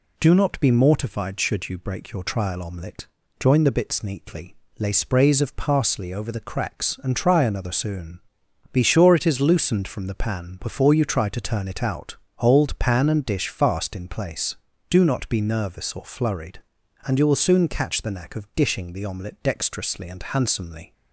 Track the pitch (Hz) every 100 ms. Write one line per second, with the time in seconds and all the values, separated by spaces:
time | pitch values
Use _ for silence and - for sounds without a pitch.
0 | _ _ 160 180 202 - 135 120 135 151
1 | 113 - 95 98 - 98 - 92 - 95
2 | - 98 - 117 101 90 85 87 92 -
3 | - _ _ _ 131 151 151 117 107 -
4 | 101 98 - 82 - - _ - 104 101
5 | - 127 143 139 143 - - 143 127 -
6 | 90 95 107 110 - 147 107 _ - -
7 | 131 123 175 175 123 98 90 - 107 98
8 | 82 87 _ _ _ _ _ 123 117 160
9 | 180 175 165 131 143 180 - 107 95 -
10 | 95 95 113 92 87 92 110 - 139 156
11 | 147 131 104 - - 107 95 - 113 87
12 | - - _ _ 120 139 147 - - 120
13 | 143 156 139 95 - - 139 82 - 95
14 | 87 - 92 82 - - _ _ _ 180
15 | 175 123 - 113 104 113 101 - - -
16 | - - 117 92 82 - _ _ _ _
17 | - 131 147 143 - 185 170 - 131 -
18 | 110 98 - 110 104 - 147 - 87 92
19 | 101 92 98 - 135 - - - - -
20 | 90 92 - 135 123 - 85 78 85 _
21 | _